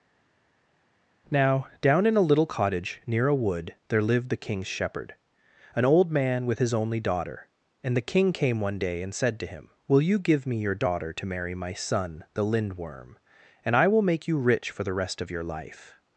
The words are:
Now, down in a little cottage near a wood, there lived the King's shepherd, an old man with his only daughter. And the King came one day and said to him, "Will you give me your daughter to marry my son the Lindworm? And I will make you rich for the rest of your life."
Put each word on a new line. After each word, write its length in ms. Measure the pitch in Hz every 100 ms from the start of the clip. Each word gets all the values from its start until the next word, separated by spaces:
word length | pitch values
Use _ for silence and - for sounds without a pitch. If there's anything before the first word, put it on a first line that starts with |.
| _ _ _ _ _ _ _ _ _ _ _ _ -
Now, 380 | 143 135 135 - -
down 240 | 139 156
in 120 | 220 220
a 100 | 165
little 180 | 147
cottage 560 | 156 - 101 90 90 - -
near 200 | 113 131
a 80 |
wood, 380 | 143 107 85 85 - _
there 140 | 110
lived 260 | 107 120 127
the 80 | 120
King's 300 | - 98 92
shepherd, 480 | - 90 - 62 - _ _ _ _ -
an 120 | -
old 260 | 127 165 175
man 360 | 151 131 127 123
with 120 | 113
his 140 | 120
only 260 | 117 110 113
daughter. 500 | 107 90 76 - - _ _ _
And 140 | 131 123
the 40 |
King 320 | - 185 190
came 280 | 170 139 113
one 180 | 101 101
day 220 | 90 87
and 140 | 92
said 240 | - 127 110
to 80 | 82
him, 220 | 82 - _ -
"Will 140 | 139
you 180 | 160 208
give 260 | 175 147
me 120 | 131 113
your 180 | 104
daughter 380 | 98 107 87 80
to 140 | 80 98
marry 280 | 90 87
my 200 | 90 90
son 500 | 95 - 110 90 78 -
the 100 | -
Lindworm? 720 | 104 113 107 92 82 67 64 - _ _ _ _
And 120 | 117 120
I 100 | 175
will 160 | 220
make 240 | 190 165 -
you 100 | 156
rich 340 | 123 117 -
for 120 | -
the 100 | 98
rest 280 | 95 92 -
of 100 | 87
your 140 | 87
life." 500 | 85 78 76 - - - _